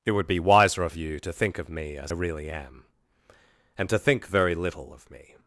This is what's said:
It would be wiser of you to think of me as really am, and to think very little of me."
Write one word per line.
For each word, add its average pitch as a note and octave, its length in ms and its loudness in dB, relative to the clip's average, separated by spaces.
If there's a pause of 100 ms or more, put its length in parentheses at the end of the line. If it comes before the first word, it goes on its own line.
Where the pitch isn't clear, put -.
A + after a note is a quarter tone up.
It A#2 80 0
would G2+ 160 0
be F2+ 120 0
wiser G2 420 6
of E2+ 160 -4
you D#2 220 -6
to E2+ 120 -8
think G2 280 -4
of D#2 100 -10
me D#2 260 -8
as C#2+ 160 -10
really E2 380 -4
am, C2+ 360 -14 (920)
and F#2+ 140 -4
to A2 80 2
think C3+ 280 0
very F2+ 280 2
little D#2+ 400 -6
of - 180 -20
me." - 260 -20 (120)